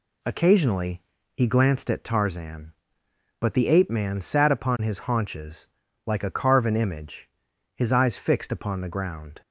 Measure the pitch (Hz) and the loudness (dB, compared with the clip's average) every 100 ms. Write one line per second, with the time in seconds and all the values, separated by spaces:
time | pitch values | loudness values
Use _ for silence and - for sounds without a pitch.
0 | _ _ - - 175 202 143 95 90 87 | _ _ -8 0 4 6 4 0 -2 -6
1 | _ _ _ - 120 127 135 135 - 107 | _ _ _ -2 2 4 4 2 -2 -4
2 | - 113 101 85 80 80 78 _ _ _ | -2 0 0 -4 -10 -12 -14 _ _ _
3 | _ _ _ _ 113 - 95 165 185 110 | _ _ _ _ 0 2 4 4 4 0
4 | 101 98 - 147 147 135 131 120 110 98 | -2 -2 -2 2 2 2 0 -2 -2 -4
5 | - 117 104 - 78 80 - _ _ _ | -2 -2 -2 -8 -12 -14 -20 _ _ _
6 | - 107 98 - 131 131 117 110 107 78 | -4 -4 -4 -2 2 4 4 0 0 -4
7 | 76 - - _ _ _ _ _ 117 123 | -10 -16 -20 _ _ _ _ _ 0 2
8 | 127 - - 131 - 104 104 95 90 98 | 2 0 0 -2 -2 -6 -4 -4 -4 -4
9 | 92 80 76 73 _ | -4 -6 -12 -16 _